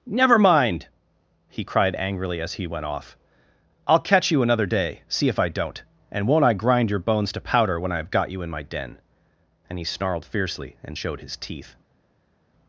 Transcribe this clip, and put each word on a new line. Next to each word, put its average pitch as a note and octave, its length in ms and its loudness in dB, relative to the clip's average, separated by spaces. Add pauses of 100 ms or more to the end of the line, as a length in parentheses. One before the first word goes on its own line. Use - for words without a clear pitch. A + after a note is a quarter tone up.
'Never B3 340 4
mind!' C#3+ 480 4 (600)
he - 160 -8
cried G2 320 2
angrily F#2 460 -4
as E2+ 120 -6
he F2+ 140 -6
went D#2+ 180 -6
off, D2 320 -8 (720)
'I'll D#3+ 120 6
catch - 320 2
you D3 100 4
another A#2 240 4
day, F#2 420 -2
see - 200 -2
if A#2 100 0
I F2+ 120 0
don't, E2 340 -6 (280)
and G2+ 160 -2
won't D3 180 4
I A#2+ 80 4
grind A#2 360 2
your G2+ 100 0
bones G#2+ 340 0
to G#2+ 80 -8
powder G2+ 380 0
when F#2 120 -4
I F2 60 -4
have D#2+ 140 -8
got G2 200 0
you F#2 100 -8
in E2+ 80 -8
my D#2 140 -8
den!' C2+ 360 -10 (680)
and F#2 80 -8
he E2+ 80 -8
snarled F2+ 400 -4
fiercely F2+ 580 -6
and D#2 140 -12
showed D2+ 260 -8
his - 160 -14
teeth. - 380 -14 (920)